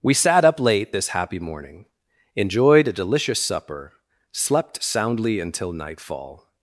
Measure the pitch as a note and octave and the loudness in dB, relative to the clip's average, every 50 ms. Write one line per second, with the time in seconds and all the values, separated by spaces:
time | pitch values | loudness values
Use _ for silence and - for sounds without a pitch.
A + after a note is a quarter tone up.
0 | - C3 C#3 - - F3 E3+ F3+ D#3+ D#3+ D#3+ - B2+ A#2+ G#2+ G2+ G#2+ - - G2 | 2 2 2 4 4 4 4 6 6 6 4 4 2 2 2 2 0 -2 -4 -4
1 | - - - F2+ F2+ - - F2 E2+ E2 D#2 D2+ C#2+ C#2 D2+ F2 G#2+ _ _ _ | -4 -4 -4 -4 -4 -4 -6 -8 -8 -8 -10 -10 -12 -16 -18 -20 -20 _ _ _
2 | _ _ _ _ _ _ _ - G2+ F#2+ F#2 A#2 B2+ C#3+ D3+ D#3 D3 B2 F#2 F#2+ | _ _ _ _ _ _ _ -2 -2 0 2 4 6 8 8 6 6 4 -2 -4
3 | F#2 F#2 C3 D3 - - A#2+ - - - G2+ D#2 _ - D2+ C#2+ C#2+ C#2+ _ _ | -2 -2 -2 -2 -2 -2 -4 -4 -4 -4 -4 -6 _ -10 -14 -14 -14 -18 _ _
4 | _ _ _ _ _ _ - - - - C#3+ C#3+ - _ - - - - - A#2 | _ _ _ _ _ _ -8 -8 -2 0 0 0 0 _ -12 -10 -8 -4 -2 -2
5 | G#2+ A2+ A#2+ A2+ A2+ A#2 A2 G2 E2+ E2+ E2 - F#2+ F2+ E2+ E2 D2+ D2+ D#2+ - | 0 0 -2 -2 -2 -2 -2 -2 -4 -6 -6 -6 -8 -8 -8 -8 -10 -12 -14 -16
6 | - - D#2+ C2 C#2 C#2 C#2 D#2 _ _ _ _ | -12 -12 -10 -10 -10 -14 -18 -20 _ _ _ _